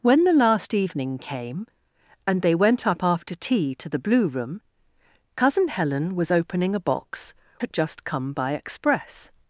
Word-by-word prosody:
When 260 +7 +7
the 360 0 +5
last 225 -7 +4
evening 145 -10 -2
came, 135 - -8 0.6
and 190 -2 +1
they 170 -2 +4
went 210 +7 +4
up 175 - +1
after 175 0 0
tea 165 - 0
to 165 - -10
the 150 -2 -3
Blue 230 - +3
room, 135 - -5 0.7
Cousin 280 +9 +3
Helen 160 - -2
was 175 0 -1
opening 180 +2 +1
a 205 - 0
box 180 - -4 0.2
had 240 - -6
just 160 -2 -2
come 135 +1 -4
by 135 0 -2
Express. 290 - -2
180 Hz, 165 wpm, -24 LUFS, 145-220 Hz, 0.7 s, When